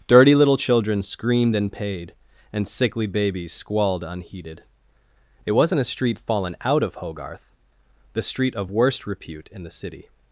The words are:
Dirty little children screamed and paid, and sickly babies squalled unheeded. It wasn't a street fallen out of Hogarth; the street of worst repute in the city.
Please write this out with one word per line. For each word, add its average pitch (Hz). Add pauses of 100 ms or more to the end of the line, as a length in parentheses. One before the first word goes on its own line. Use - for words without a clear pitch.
Dirty 131
little 143
children 107
screamed 117
and 104
paid, 98 (380)
and 104
sickly 113
babies 95
squalled 98
unheeded. 87 (840)
It 107
wasn't 143
a 123
street 120
fallen 95
out 139
of 95
Hogarth; 78 (680)
the 113
street -
of 98
worst 120
repute 80
in 92
the 80
city. - (220)